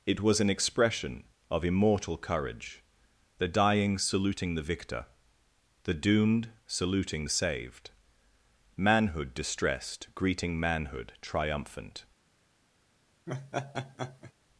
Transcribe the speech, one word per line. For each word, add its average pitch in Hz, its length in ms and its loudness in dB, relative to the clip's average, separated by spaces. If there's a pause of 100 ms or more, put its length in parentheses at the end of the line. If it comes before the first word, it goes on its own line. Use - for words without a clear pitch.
It 98 160 0
was 104 220 4
an 104 80 4
expression 98 760 0 (260)
of 82 120 0
immortal 95 540 2
courage; 67 640 -6 (560)
the 92 100 0
dying 101 520 4
saluting 98 560 0
the 76 120 -4
victor; 67 380 -6 (800)
the 92 100 -2
doomed 107 560 4 (160)
saluting 92 600 -2
the 73 80 -6
saved; 65 640 -4 (840)
manhood 92 580 2
distressed - 800 -4
greeting 90 460 0
manhood 78 640 -4
triumphant. 73 840 -4 (2500)